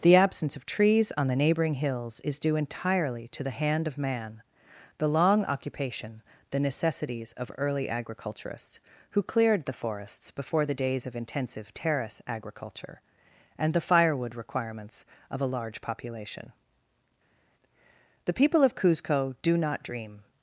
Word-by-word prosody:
The 175 +1 +10
absence 185 -6 +5
of - - -13
trees 215 +1 +5
on 145 -2 +1
the 130 - +1
neighboring 160 +2 +3
hills 125 -5 -2
is 145 -1 +1
due 155 +1 +2
entirely 150 -5 -1
to - - -4
the 135 - -3
hand 150 +5 0
of 155 -3 -5
man, 115 -5 -4 0.5
the 155 - +1
long 185 +7 +5
occupation, 125 -5 -5 0.3
the 140 - 0
necessities 125 -5 0
of 125 0 -7
early 140 -1 -1
agriculturists, 115 -2 -6 0.3
who 205 0 +2
cleared 220 - +3
the 130 - -4
forests 105 -4 -4
before 150 +2 -1
the 145 -1 -2
days 130 -1 0
of 125 -2 -7
intensive 120 -2 -4
terrace 140 -9 -2
agriculture, 115 -2 -9 0.6
and 155 0 +1
the 170 - +3
firewood 155 -10 +3
requirements 110 -2 -6 0.2
of 135 - -6
a 135 - +2
large 115 -4 -5
population. 115 -2 -8 1.7
The 175 - 0
people 290 - +5
of 260 - +5
Cuzco 145 -7 +2
do 170 0 +4
not 155 -3 -1
dream 110 -4 -9
140 Hz, 145 wpm, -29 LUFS, 120-160 Hz, 1.7 s, The